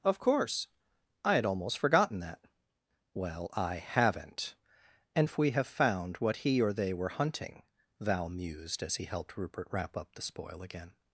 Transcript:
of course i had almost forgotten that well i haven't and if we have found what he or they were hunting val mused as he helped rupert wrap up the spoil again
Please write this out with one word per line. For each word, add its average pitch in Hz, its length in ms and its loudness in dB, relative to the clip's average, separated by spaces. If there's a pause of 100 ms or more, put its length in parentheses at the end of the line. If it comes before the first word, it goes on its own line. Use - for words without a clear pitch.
of 196 140 4
course - 500 2 (560)
i 202 120 4
had 120 100 4
almost 95 320 0
forgotten 151 420 4
that 85 220 -8 (720)
well 87 400 -4
i 90 220 -2
haven't - 800 0 (600)
and 156 140 4
if 151 140 0
we 147 140 4
have 127 160 0
found 92 500 0
what 110 200 0
he 131 240 2
or 104 120 4
they 98 220 0
were 90 240 -4
hunting - 440 -4 (360)
val 92 300 0
mused 82 520 -6
as 80 140 -4
he 92 100 -6
helped - 320 -6
rupert 90 340 -6
wrap 92 260 -4
up - 180 -10
the - 80 -12
spoil 85 400 -10
again 87 320 -14 (180)